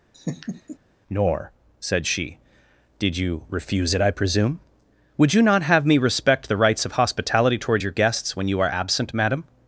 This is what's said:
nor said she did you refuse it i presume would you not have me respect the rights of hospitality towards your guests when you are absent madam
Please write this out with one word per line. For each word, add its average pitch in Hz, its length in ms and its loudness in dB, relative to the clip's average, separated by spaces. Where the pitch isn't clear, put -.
nor 98 420 -2
said 90 260 -2
she - 320 -6
did 90 180 0
you 87 320 -2
refuse 90 440 -2
it 95 80 0
i 101 100 2
presume 104 480 0
would 147 160 4
you 220 80 6
not 196 220 4
have 156 220 2
me 151 120 6
respect 131 500 2
the 104 100 0
rights 110 280 2
of - 80 -8
hospitality 120 640 0
towards 107 260 -2
your 98 100 -4
guests 110 440 -2
when 95 120 -2
you 98 120 0
are 92 100 2
absent 92 440 -4
madam 110 300 -2